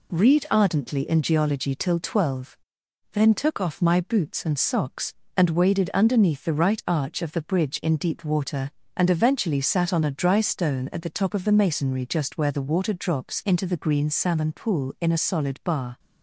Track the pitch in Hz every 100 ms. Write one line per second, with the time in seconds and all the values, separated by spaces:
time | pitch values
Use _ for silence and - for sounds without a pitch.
0 | _ 165 220 294 - 214 202 151 123 143
1 | 135 160 151 160 151 143 139 135 180 170
2 | - 220 156 131 131 - _ _ _ _
3 | _ 208 220 214 302 - 180 - 170 175
4 | 175 226 156 - 160 147 - 240 135 -
5 | - - - - 180 165 180 196 180 -
6 | 220 247 190 143 - 147 175 214 - 165
7 | 135 - 160 175 - 190 143 - 165 156
8 | 175 - 151 156 139 139 135 - - -
9 | 175 170 240 277 175 139 139 190 175 170
10 | 151 139 175 202 208 - 160 131 127 -
11 | - - 190 196 185 208 196 - 135 131
12 | 123 160 139 - 147 143 135 165 190 180
13 | - 143 - - 208 180 180 175 156 147
14 | 151 - 180 160 151 - 233 170 131 -
15 | 165 165 - 170 139 135 - 147 123 123
16 | _ _